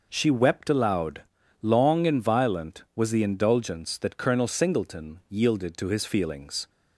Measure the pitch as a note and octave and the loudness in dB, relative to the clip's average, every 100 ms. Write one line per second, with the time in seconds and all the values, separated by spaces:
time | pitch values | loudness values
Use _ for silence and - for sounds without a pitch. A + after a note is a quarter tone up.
0 | _ - D#3 B2+ C3 - - C#3 A2 F#2 | _ -2 0 4 2 2 0 0 2 0
1 | D#2+ - _ _ _ _ A2 A2+ C#3 E3 | -4 -8 _ _ _ _ 2 4 4 4
2 | E3+ C#3 A2 A#2 B2+ F2+ D#2+ - _ - | 2 0 2 2 2 -2 -8 -14 _ -4
3 | A2+ A2+ G#2 F#2+ G#2 B2 A2+ E2 E2 - | 0 0 0 2 2 2 0 -8 -8 -6
4 | G2+ - C3+ B2 A#2+ - F3 D3 F#2 F2 | -6 -2 0 0 0 0 0 0 -4 -10
5 | D#2 E2+ _ G2+ A#2+ G#2+ F2 D#2+ F#2 G#2+ | -12 -14 _ 0 2 2 -4 -6 -4 -4
6 | - G#2+ E2 C#2+ C#2+ - - _ _ | -2 -2 -2 -6 -10 -12 -12 _ _